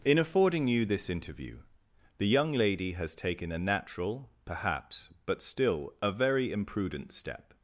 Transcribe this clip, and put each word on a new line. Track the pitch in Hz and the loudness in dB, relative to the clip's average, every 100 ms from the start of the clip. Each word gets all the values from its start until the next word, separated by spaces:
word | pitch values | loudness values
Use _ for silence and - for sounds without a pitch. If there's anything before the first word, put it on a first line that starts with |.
'In | 139 151 | 4 4
affording | 160 190 190 165 131 | 4 4 4 4 2
you | 120 | 2
this | 107 98 - | 2 0 0
interview, | 87 - - 62 57 - _ _ _ _ _ | -4 -6 -10 -12 -12 -20 _ _ _ _ _
the | 101 | 2
young | 131 156 | 4 2
lady | 135 107 92 92 | 2 2 2 -4
has | 90 82 | -4 -6
taken | - 90 85 85 | -4 -4 -4 -4
a | 82 | -2
natural, | 95 101 - - 90 127 135 _ | 0 0 -2 -6 -4 -6 -12 _
perhaps, | - 85 104 73 - - - - - | -10 -4 -2 -2 -4 -8 -8 -10 -4
but | 92 | -2
still | - - 127 80 69 - | -2 2 2 2 -4 -2
a | 104 | -2
very | 101 131 135 123 | 0 2 2 0
imprudent | 104 101 107 92 73 - | -2 -2 -2 -2 -4 -8
step. | - 71 60 _ _ | -8 -8 -12 _ _